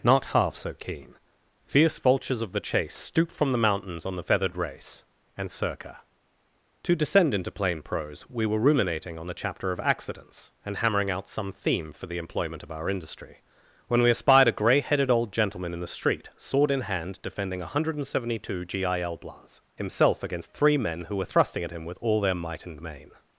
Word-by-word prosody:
Not 130 Hz, +2 st, +6 dB
half -, -, +2 dB
so -, -, -5 dB
keen, -, -, -10 dB, 0.5 s
fierce 155 Hz, +3 st, +4 dB
vultures 130 Hz, -2 st, +2 dB
of 110 Hz, -5 st, -5 dB
the -, -, 0 dB
chase -, -, -1 dB
Stoop 165 Hz, +1 st, +2 dB
from 150 Hz, -5 st, 0 dB
the 125 Hz, -, +2 dB
mountains 100 Hz, -7 st, 0 dB
on 95 Hz, -1 st, -4 dB
the 90 Hz, -, -6 dB
feathered 95 Hz, -1 st, +1 dB
race, 85 Hz, -3 st, -4 dB, 0.3 s
and -, -, -5 dB
circa. -, -, -3 dB, 0.8 s
To 175 Hz, -, +3 dB
descend 155 Hz, -, +4 dB
into 95 Hz, -3 st, -2 dB
plain 90 Hz, -6 st, -1 dB
prose, 75 Hz, 0 st, -6 dB
we 115 Hz, -3 st, -1 dB
were 110 Hz, 0 st, 0 dB
ruminating 90 Hz, -, +2 dB
on 80 Hz, +2 st, -9 dB
the 90 Hz, -, -5 dB
chapter 95 Hz, -, -4 dB
of 90 Hz, -, -5 dB
accidents, -, -, -3 dB
and 100 Hz, -1 st, -6 dB
hammering 100 Hz, -4 st, +2 dB
out 95 Hz, +1 st, -3 dB
some 100 Hz, -3 st, -3 dB
theme 85 Hz, -5 st, -2 dB
for 95 Hz, -, -11 dB
the 85 Hz, -1 st, -6 dB
employment 85 Hz, -1 st, -5 dB
of 80 Hz, -, -14 dB
our 80 Hz, +1 st, -6 dB
industry, 95 Hz, -5 st, -6 dB, 0.5 s
when 120 Hz, 0 st, +3 dB
we 120 Hz, -, +6 dB
espied 135 Hz, +2 st, +7 dB
a 115 Hz, -, +4 dB
grey 120 Hz, +6 st, +5 dB
headed 140 Hz, -2 st, +1 dB
old 115 Hz, -4 st, +2 dB
gentleman 95 Hz, -5 st, -1 dB
in 85 Hz, -, -7 dB
the 85 Hz, -, -5 dB
street, -, -, -2 dB
sword 140 Hz, +1 st, +3 dB
in 135 Hz, -1 st, +1 dB
hand, 95 Hz, -2 st, -4 dB
defending 95 Hz, -2 st, -5 dB
one 90 Hz, -, -7 dB
hundred 150 Hz, 0 st, -2 dB
seventy 115 Hz, -4 st, -2 dB
two 90 Hz, -2 st, -4 dB
G 95 Hz, +2 st, -3 dB
I 90 Hz, -1 st, 0 dB
L 85 Hz, -1 st, -4 dB
BLAS. -, -, -13 dB, 0.2 s
himself -, -, +2 dB
against 85 Hz, -1 st, -6 dB
three 150 Hz, 0 st, +4 dB
men 85 Hz, -9 st, -3 dB
who 100 Hz, +3 st, -5 dB
were 95 Hz, -, -1 dB
thrusting -, -, +2 dB
at 85 Hz, -, -6 dB
him 85 Hz, -1 st, -9 dB
with 90 Hz, +2 st, -9 dB
all 110 Hz, -2 st, +1 dB
their 95 Hz, -2 st, +2 dB
might 85 Hz, -1 st, -7 dB
and 80 Hz, -4 st, -11 dB
main. 75 Hz, -4 st, -12 dB
100 Hz, 210 wpm, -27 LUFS, 85-120 Hz, 0.8 s, espied